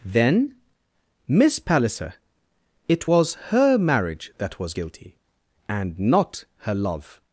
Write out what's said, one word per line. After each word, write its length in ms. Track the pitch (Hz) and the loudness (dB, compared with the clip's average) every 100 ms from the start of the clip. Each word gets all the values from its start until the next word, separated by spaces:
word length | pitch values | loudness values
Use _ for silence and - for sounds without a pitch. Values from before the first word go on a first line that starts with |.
"Then, 520 | 98 107 120 196 277 - _ _ _ _ _ _ - | -2 2 2 2 0 -6 _ _ _ _ _ _ 0
Miss 320 | 156 247 - | 4 4 2
Palliser, 560 | - 160 117 - 80 - _ _ _ _ _ _ - | -2 0 0 -4 -12 -14 _ _ _ _ _ _ -4
it 220 | 165 - | -2 2
was 280 | 170 160 - - | 2 2 -4 -2
her 260 | 233 277 254 | 2 4 2
marriage 560 | 165 127 87 80 - - | 2 0 0 -6 -14 -8
that 200 | 98 - | -8 -6
was 160 | 87 | -8
guilty, 460 | 92 82 - 92 _ _ _ _ _ - | -6 -8 -12 -20 _ _ _ _ _ -8
and 300 | 104 95 85 | -6 -6 -2
not 460 | 104 175 175 - - _ | 2 2 0 -8 -20 _
her 160 | - | -6
love. 460 | 101 98 80 - - _ | -4 -4 -6 -12 -20 _